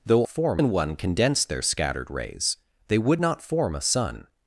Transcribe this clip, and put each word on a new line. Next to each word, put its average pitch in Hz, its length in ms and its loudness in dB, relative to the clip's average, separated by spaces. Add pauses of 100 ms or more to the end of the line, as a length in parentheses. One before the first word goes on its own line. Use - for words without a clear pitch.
Though - 220 6
form 160 340 0
in 147 140 2
one 78 260 0
Condensed 110 540 0
their 65 120 -4
scattered 65 480 -2
rays, - 480 -6 (300)
they 107 100 2
would 147 240 2
not 170 220 0
form 139 340 -2
a 71 60 -6
sun. 117 460 -2 (180)